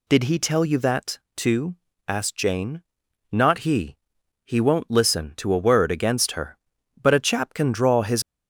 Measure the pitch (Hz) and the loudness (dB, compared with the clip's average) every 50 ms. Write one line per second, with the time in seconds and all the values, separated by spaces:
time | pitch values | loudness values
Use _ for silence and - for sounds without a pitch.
0 | _ _ 143 135 123 127 165 160 - - 156 160 165 156 151 131 123 131 123 135 | _ _ 0 0 0 -2 -4 -4 -4 -2 -2 -2 0 0 -2 0 0 -2 -2 -2
1 | _ - - - _ _ _ - - 123 117 117 143 180 175 _ _ _ _ _ | _ -10 -14 -14 _ _ _ -4 -2 0 0 0 -2 -6 -10 _ _ _ _ _
2 | _ - 98 104 104 - _ - - 101 92 92 95 117 147 170 _ _ _ _ | _ -6 -6 -4 -6 -6 _ -2 -2 -2 0 -2 -4 -6 -10 -12 _ _ _ _
3 | _ _ _ _ _ _ - 107 127 147 170 - - 160 151 113 80 71 - _ | _ _ _ _ _ _ -2 2 2 2 0 0 -2 -2 -2 -2 -2 -6 -12 _
4 | _ _ _ _ _ _ _ _ _ _ 120 117 113 135 156 170 - _ 117 117 | _ _ _ _ _ _ _ _ _ _ 0 2 2 2 2 0 -2 _ 2 2
5 | 113 - 104 82 78 71 73 - - 101 95 90 87 117 127 113 87 80 87 80 | 2 2 0 -2 -4 -8 -14 -8 -2 0 0 2 4 4 4 4 4 2 0 -2
6 | - 110 123 123 - - - 82 73 - - _ _ _ _ _ _ _ _ - | 0 -2 0 0 -2 -4 -4 -8 -8 -8 -10 _ _ _ _ _ _ _ _ 0
7 | - 139 143 143 - - - - 131 _ _ - 156 135 113 101 127 131 123 120 | 2 4 4 4 2 -2 -2 -2 -4 _ _ -2 -2 -2 0 2 2 4 4 2
8 | 107 101 120 110 - _ _ _ _ | 2 0 -2 -4 -4 _ _ _ _